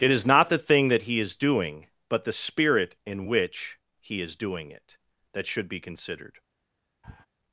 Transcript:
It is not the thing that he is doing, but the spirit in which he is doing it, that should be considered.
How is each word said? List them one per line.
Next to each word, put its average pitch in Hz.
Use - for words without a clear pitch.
It 131
is 120
not 143
the 165
thing 143
that 117
he 117
is 101
doing, 90
but 113
the 110
spirit 131
in 98
which 104
he 98
is 82
doing 87
it, -
that 98
should 104
be 85
considered. -